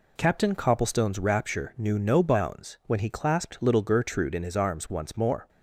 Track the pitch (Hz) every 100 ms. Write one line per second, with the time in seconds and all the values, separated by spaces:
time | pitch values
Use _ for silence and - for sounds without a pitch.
0 | _ - 165 170 214 196 - 117 117 -
1 | 107 101 98 104 - - 69 - 107 104
2 | 101 147 175 113 80 50 - - - 110
3 | 107 - 151 165 - - 123 117 101 110
4 | - - 73 85 87 98 98 80 - 90
5 | 76 - 113 - - _